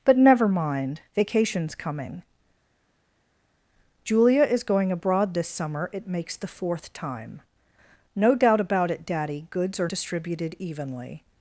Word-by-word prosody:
But 265 -1 +7
never 260 -3 +8
mind, 150 -6 -2
vacation's 210 -5 0
coming. 150 +3 -8 1.8
Julia 240 +6 +5
is 245 -3 +1
going 195 -3 +1
abroad 185 +2 0
this 170 -1 -2
summer 155 -1 -5
it 195 +1 -9
makes 170 -2 -5
the 200 - -9
fourth 175 -3 -6
time. 125 -8 -10 0.7
No 225 +6 +5
doubt 230 -4 +5
about 185 -3 +1
it, 165 0 -7
Daddy, 150 -2 -5
goods 185 +2 -3
are 170 -1 0
distributed 170 -2 -5
evenly. 145 -6 -9
180 Hz, 130 wpm, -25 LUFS, 160-210 Hz, 1.8 s, never